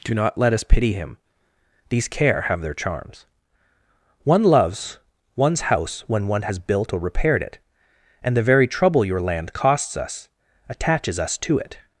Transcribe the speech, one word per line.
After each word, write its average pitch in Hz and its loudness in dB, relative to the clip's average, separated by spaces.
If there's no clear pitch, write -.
Do 120 -4
not 107 0
let 120 2
us 107 -2
pity 113 6
him; 80 -10
these 120 -2
care 139 0
have 87 -4
their 78 -6
charms. - -8
One 175 4
loves 120 2
one's 151 0
house - -2
when 107 0
one 104 -2
has 104 -6
built 101 -2
or 92 -4
repaired 95 0
it, - -14
and 123 -2
the 117 2
very 131 4
trouble 160 2
your 92 0
land 85 -4
costs - -2
us - -10
attaches 123 -4
us 80 -6
to - -2
it. - -8